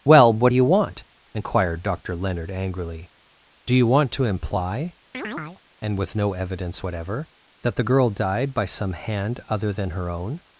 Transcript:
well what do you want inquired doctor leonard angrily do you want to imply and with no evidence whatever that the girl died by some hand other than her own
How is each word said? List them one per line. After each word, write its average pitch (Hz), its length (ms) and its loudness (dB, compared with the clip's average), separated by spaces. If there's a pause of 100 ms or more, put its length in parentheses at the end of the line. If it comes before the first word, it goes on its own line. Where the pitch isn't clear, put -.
well 135 300 10
what 117 160 4
do 123 60 6
you 127 100 4
want 170 400 2 (320)
inquired 90 480 0
doctor 90 320 -4
leonard 90 360 -4
angrily 90 600 -6 (540)
do 123 100 0
you 123 120 6
want 135 240 4
to 135 140 -2
imply 101 680 -4 (880)
and 104 160 -2
with 95 160 -4
no 104 200 0
evidence 90 500 -6
whatever 92 460 -6 (340)
that 120 140 -2
the 120 80 -2
girl 123 260 4
died 104 420 -2
by 110 140 -2
some 95 280 -4
hand 107 540 -4
other 104 240 -2
than 98 200 -4
her 87 180 -6
own 92 320 -6 (180)